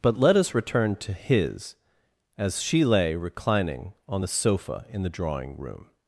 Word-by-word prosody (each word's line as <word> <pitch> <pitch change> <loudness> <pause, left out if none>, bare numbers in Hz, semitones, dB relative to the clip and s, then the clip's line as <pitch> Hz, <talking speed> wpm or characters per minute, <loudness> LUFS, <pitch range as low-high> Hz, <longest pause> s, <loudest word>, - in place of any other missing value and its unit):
But 120 -2 +3
let 165 +10 +7
us 185 -9 +3
return 115 -2 +1
to 110 -1 -7
his, 90 - -1 0.6
as 100 -3 -2
she 160 0 +3
lay 95 - +3
reclining 90 - -2
on 95 -1 -3
the 90 - -3
sofa 100 -3 -1
in 100 -2 -6
the 90 - -2
drawing 75 -7 -6
room. - - -13
100 Hz, 170 wpm, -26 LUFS, 85-115 Hz, 0.6 s, let